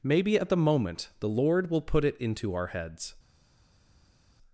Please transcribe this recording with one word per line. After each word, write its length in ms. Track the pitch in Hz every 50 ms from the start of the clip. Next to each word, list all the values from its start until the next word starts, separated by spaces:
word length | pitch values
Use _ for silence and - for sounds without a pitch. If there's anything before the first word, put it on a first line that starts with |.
| -
"Maybe 320 | 131 147 175 190 208 214
at 140 | 202 190 -
the 80 | 190
moment 520 | 175 160 156 151 139 107 87 85 - - - _ _
the 100 | - 107
Lord 400 | 107 117 135 156 170 185 185 165
will 120 | 165 160
put 220 | 156 - - 156 143
it 140 | 143 -
into 380 | - 127 113 107 - - 101 90
our 120 | 90 90
heads." 460 | 87 - 90 82 82 80 - - - - - _ _ _ _ _ _ _ _ _ _ _ _ _ _ _ _ _ _ _ _ _ _ _ _ - _